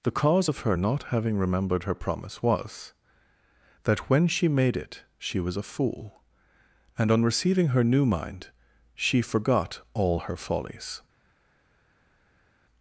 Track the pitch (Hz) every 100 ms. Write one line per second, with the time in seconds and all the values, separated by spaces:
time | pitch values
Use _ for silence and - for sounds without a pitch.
0 | 127 - 147 180 175 139 113 87 98 139
1 | - 120 113 104 92 92 95 92 98 90
2 | - 82 87 - 120 104 110 - - _
3 | _ _ _ _ _ _ _ _ - 104
4 | - 135 170 - 170 139 127 95 - -
5 | _ _ - 95 87 90 - - 131 -
6 | 104 - _ _ _ _ _ _ _ -
7 | 110 113 117 - 180 185 165 127 117 135
8 | 135 85 - 92 - _ _ _ _ -
9 | - 127 117 110 107 117 90 - - 110
10 | 92 85 - 87 - 85 64 - - -
11 | _ _ _ _ _ _ _ _ _ _
12 | _ _ _ _ _ _ _ _